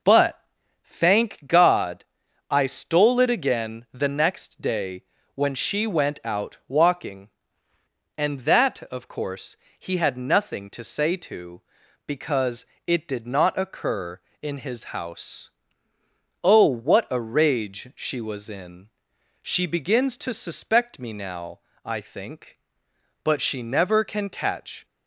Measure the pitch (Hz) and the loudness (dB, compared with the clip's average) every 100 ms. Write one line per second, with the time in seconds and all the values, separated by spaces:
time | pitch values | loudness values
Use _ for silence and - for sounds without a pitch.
0 | - 220 123 - _ _ _ _ _ - | 8 8 6 0 _ _ _ _ _ 0
1 | 165 208 233 - 139 165 170 110 90 90 | 4 4 0 -6 2 6 6 4 0 -6
2 | _ _ _ _ _ 143 135 - - 165 | _ _ _ _ _ 0 2 -2 2 6
3 | 220 247 247 226 139 120 113 113 - 127 | 6 6 2 2 0 0 -2 -8 -14 -4
4 | 139 143 160 - - - 139 110 95 92 | -2 2 0 0 -14 -6 -2 -2 -4 -8
5 | _ _ _ - 143 131 - 202 220 165 | _ _ _ -2 -2 -2 -2 -2 0 0
6 | 143 147 117 104 104 - _ 139 170 175 | 0 -2 -4 -4 -4 -12 _ 2 4 2
7 | 110 98 98 _ _ _ _ _ _ _ | -8 -12 -18 _ _ _ _ _ _ _
8 | _ - 147 139 123 190 262 - - 127 | _ -4 -4 -2 2 4 2 -2 -10 -10
9 | - - 101 95 - - _ _ - 180 | -8 -6 -4 -6 -10 -14 _ _ -4 0
10 | 160 127 127 180 - 107 101 - 113 - | 0 -2 0 0 0 -10 -10 -10 -8 -2
11 | 151 180 - 95 87 87 _ _ _ _ | -2 -2 -6 -10 -10 -14 _ _ _ _
12 | - 143 - 139 131 120 - _ - 170 | -10 -10 -2 0 0 -4 -12 _ -2 -2
13 | - 123 117 139 175 - 185 - 143 107 | 0 -6 -2 2 2 2 -6 -4 -4 -4
14 | 87 90 _ _ 151 143 135 120 - 101 | -6 -10 _ _ -8 -6 -6 -8 -6 -6
15 | 85 85 - - - _ _ _ _ _ | -8 -8 -10 -10 -14 _ _ _ _ _
16 | _ _ _ _ 175 220 180 117 120 208 | _ _ _ _ 4 6 6 2 2 2
17 | - 127 113 131 156 123 104 98 127 - | 2 -4 -2 2 2 2 -4 -10 -14 -10
18 | - 127 107 104 104 98 90 87 101 _ | -6 -4 -6 -8 -8 -10 -12 -16 -20 _
19 | _ _ _ _ - - 175 170 139 226 | _ _ _ _ -4 -2 0 -2 0 2
20 | 269 - - 226 - - - 233 240 - | 0 -4 -6 -4 -4 -6 0 0 0 -12
21 | 123 104 98 87 87 87 _ _ - 110 | -10 -8 -8 -8 -10 -14 _ _ -6 -6
22 | - 101 101 160 - _ _ _ _ _ | -6 -12 -10 -12 -18 _ _ _ _ _
23 | _ _ - 147 - 135 117 135 180 214 | _ _ 0 0 0 -4 -2 0 2 0
24 | 214 208 202 - 123 87 - - _ _ | 0 -6 -6 -4 -4 -4 -10 -16 _ _